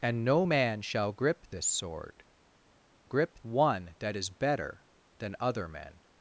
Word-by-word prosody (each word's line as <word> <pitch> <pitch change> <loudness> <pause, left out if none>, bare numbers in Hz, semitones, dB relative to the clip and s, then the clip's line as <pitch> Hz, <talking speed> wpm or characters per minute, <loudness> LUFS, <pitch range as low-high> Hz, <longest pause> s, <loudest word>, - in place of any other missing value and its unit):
And 120 -1 0
no 160 +8 +5
man 130 - +3
shall 105 -1 -1
grip 105 - 0
this - - -2
sword - - -1 0.8
grip - - 0
one 115 - +2
that 105 -1 -4
is 95 -2 -3
better 140 +9 -2 0.3
than 100 -1 -7
other 120 -6 -1
men. 80 -1 -15
115 Hz, 145 wpm, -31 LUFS, 100-130 Hz, 0.8 s, no